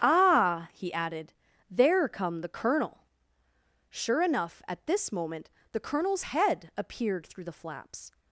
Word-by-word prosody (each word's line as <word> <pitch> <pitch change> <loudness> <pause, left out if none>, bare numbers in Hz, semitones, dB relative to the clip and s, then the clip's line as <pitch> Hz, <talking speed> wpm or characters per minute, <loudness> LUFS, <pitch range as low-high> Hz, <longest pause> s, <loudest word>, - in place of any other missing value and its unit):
Ah!" 305 - +6
he 180 -2 -7
added, 165 -1 -4 0.4
"there 290 - +5
come 175 -5 -4
the 175 - -7
Colonel!" 255 - -1 0.9
Sure 240 +7 0
enough, 270 - 0
at 180 - -8
this 395 +5 0
moment 165 -4 -6 0.2
the 225 - -2
Colonel's 365 - -1
head 375 +8 +1
appeared 195 - -4
through 180 -2 -14
the 170 - -8
flaps. 160 -2 -12
195 Hz, 135 wpm, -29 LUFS, -, 0.9 s, Ah